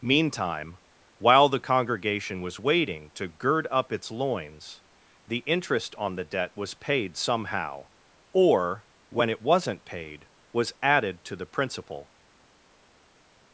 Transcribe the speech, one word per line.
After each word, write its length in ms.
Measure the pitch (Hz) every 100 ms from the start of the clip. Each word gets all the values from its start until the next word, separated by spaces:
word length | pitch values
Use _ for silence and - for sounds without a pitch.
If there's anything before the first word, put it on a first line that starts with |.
Meantime, 760 | 120 143 160 120 90 78 78 87 _ _ _ _
while 280 | 110 131 143
the 120 | 131
congregation 800 | - 131 120 110 104 104 - 95
was 180 | 90 90
waiting 540 | 120 175 127 78 76
to 140 | - 95
gird 400 | - 127 156 147
up 220 | 131 123
its 180 | 104 -
loins, 720 | 113 139 107 73 76 - - _ _ _ _ -
the 100 | 120
interest 540 | 139 175 - 123 - -
on 180 | 104 92
the 80 |
debt 280 | 87 95 90 -
was 180 | 101
paid 440 | - - 143 95 78
somehow, 680 | - 117 98 101 78 71 - _ _ _ _
or, 540 | 190 180 107 87 101 _ _ _
when 180 | 117 117
it 140 | 113
wasn't 420 | 117 175 143 92
paid, 440 | - 90 78 76 - _ _
was 180 | 117 113 -
added 420 | 135 143 104 87
to 100 | -
the 120 | 92 90
principal. 640 | - 131 - - 71 73 _ _ _ _ _ _ _ _ _ _ _ _ _ _